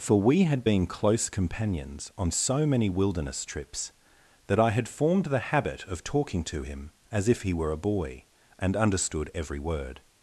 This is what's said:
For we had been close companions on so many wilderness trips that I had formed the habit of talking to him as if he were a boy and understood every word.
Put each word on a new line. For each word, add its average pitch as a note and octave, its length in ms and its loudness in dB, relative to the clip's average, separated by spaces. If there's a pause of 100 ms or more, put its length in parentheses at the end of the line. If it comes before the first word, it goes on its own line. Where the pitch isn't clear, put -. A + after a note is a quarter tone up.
For G#2+ 120 6
we C#3+ 260 6
had C#3+ 200 0
been F#2+ 240 4
close - 420 0
companions E2+ 880 -4
on F2 140 0
so C#3 340 0
many B2 240 4
wilderness F2 560 0
trips - 460 -10 (560)
that G2+ 120 4
I A2+ 120 6
had A2+ 160 0
formed E3+ 380 0
the C#3 260 -2
habit G2+ 380 -2
of F2+ 160 -8
talking C#3 400 -2
to D2 180 -6
him C#2 300 -12 (180)
as G#2 160 0
if A#2 160 4
he F#2+ 100 0
were D#2+ 200 0
a D#2 120 -6
boy F2 380 -2 (380)
and F#2+ 160 2
understood F#2 580 0
every D2 240 -6
word. C#2+ 420 -6 (220)